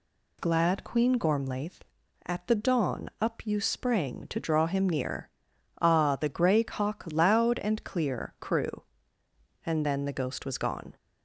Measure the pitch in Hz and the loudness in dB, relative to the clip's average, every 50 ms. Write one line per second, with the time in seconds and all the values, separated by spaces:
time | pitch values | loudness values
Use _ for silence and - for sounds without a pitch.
0 | _ _ _ _ _ _ _ _ - 170 165 165 165 175 190 - - - - 233 | _ _ _ _ _ _ _ _ -2 0 2 2 2 2 0 -2 -6 -2 0 2
1 | 240 254 254 233 - 160 151 139 135 131 127 131 139 180 - - - _ _ _ | 4 4 2 2 2 0 0 0 -2 -4 -4 -4 -6 -8 -10 -16 -20 _ _ _
2 | _ _ _ _ - - 175 185 _ - 233 208 - 254 254 247 190 139 - - | _ _ _ _ -6 -6 -6 -6 _ 0 0 2 2 0 2 2 2 0 -2 -4
3 | - - _ _ 214 220 - - - 214 208 208 202 - - - - 247 240 202 | -8 -12 _ _ -4 -4 -4 -6 -6 -4 -2 -2 -2 -4 -6 -4 -2 0 0 0
4 | 147 127 117 104 - - - 151 - - 156 156 160 170 180 190 196 185 170 143 | 0 -2 -6 -10 -12 -8 -8 -6 -2 0 2 2 2 2 0 0 0 2 0 0
5 | 92 82 80 - - _ _ _ _ _ _ _ _ _ _ - - 170 165 160 | -2 -2 -6 -6 -8 _ _ _ _ _ _ _ _ _ _ 0 2 4 4 4
6 | 151 147 139 135 156 147 139 - 170 180 202 220 226 - - - 208 202 208 _ | 4 2 0 0 -2 -4 0 2 4 4 4 4 2 0 -2 -2 -2 -2 -2 _
7 | - 165 151 156 165 190 214 233 233 233 240 233 - 214 220 214 - - - 180 | -10 -4 2 4 4 4 4 4 4 2 0 0 0 -2 -2 -2 -4 -4 -2 -2
8 | 156 139 127 - - - _ _ - - 170 151 - - - - _ _ _ _ | 0 0 -2 -4 -6 -8 _ _ -4 0 0 0 0 -2 -6 -10 _ _ _ _
9 | _ _ _ _ _ _ _ _ _ _ _ _ _ 165 165 156 151 147 139 139 | _ _ _ _ _ _ _ _ _ _ _ _ _ -2 0 0 2 0 0 0
10 | 143 143 139 - 131 127 - - - 135 127 - 120 120 69 50 - - - _ | -2 -2 -2 -2 -4 -4 -4 -6 -8 -8 -4 -2 -2 -4 -4 -4 -10 -14 -18 _
11 | _ _ _ _ | _ _ _ _